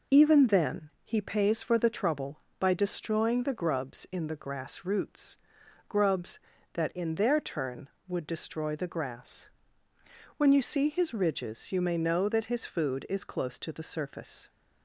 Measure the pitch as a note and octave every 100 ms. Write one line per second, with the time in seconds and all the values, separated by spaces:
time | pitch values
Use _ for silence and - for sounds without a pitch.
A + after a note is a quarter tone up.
0 | _ C#4 D4 D4+ B3 F#3+ C#3 - D#3 _
1 | _ A3 G3+ G#3 G3+ A3+ - A#3 A3+ -
2 | F3+ C#3+ C#3 D#3 _ _ F#3+ F3+ G3+ -
3 | - G#3+ A3+ B3 B3 A#3 E3 C3 C3+ -
4 | - F#3 D#3 D#3 C#3 C#3 B2+ - F3+ G#3
5 | D3+ - - - _ _ - - _ G#3
6 | G3+ F#3+ F3 - _ _ _ - D#3 -
7 | E3+ D#3+ A3+ D4+ D4+ - C3 B2 C#3 _
8 | - F3 D#3 E3 - D#3+ D3+ D3+ F3 E3+
9 | C3+ A#2+ - - - _ _ _ _ _
10 | - - - _ D4 C#4 - C#4 D4 F4
11 | F4 G#3+ F3 D3 A#2 A2+ - F#3 F3+ E3+
12 | E3 E3+ G3+ A3 A3 A#3+ - - D3+ C3
13 | - G3 - - B2+ - - D3 D#3 -
14 | C#3+ - - - - _ _ _